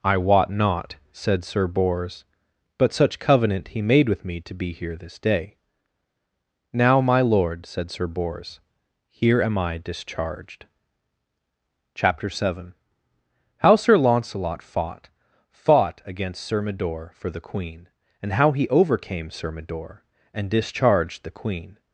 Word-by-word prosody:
I 100 0 +3
wot 95 +1 +4
not, 100 -4 -1 0.2
said 95 -3 -2
Sir 95 0 -1
Bors, 90 0 -2 0.5
but - - +4
such - - +2
covenant 115 -9 +3
he 110 - -6
made 130 +4 +5
with 100 -1 -2
me 85 -2 -7
to 95 +3 -13
be 90 -1 -5
here 85 0 -8
this 85 +1 -17
day. 105 -7 -1 1.2
Now 125 +2 +5
my 130 0 +4
lord, 90 -8 +1
said 85 -1 -7
Sir 90 - -4
Bors, 85 0 -7 0.5
here 120 +1 +3
am 110 -2 0
I 85 -3 -2
discharged. 80 -1 -9 1.3
CHAPTER - - 0
seven. 90 -2 -4 0.8
How 205 - +8
Sir 220 0 +6
Launcelot 120 - 0
fought - - -7 0.4
fought - - +3
against 95 -1 -7
Sir 110 -1 -2
Mador 90 -5 -6
for - - -8
the - - -10
queen, 85 -2 -10 0.3
and 100 0 -5
how 145 +6 +5
he 140 0 -1
overcame 95 - +1
Sir 85 - -8
Mador, 80 +1 -11 0.3
and 105 -2 -5
discharged 110 +1 +1
the - - -11
queen. 90 -7 -8
95 Hz, 140 wpm, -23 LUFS, 85-110 Hz, 1.3 s, How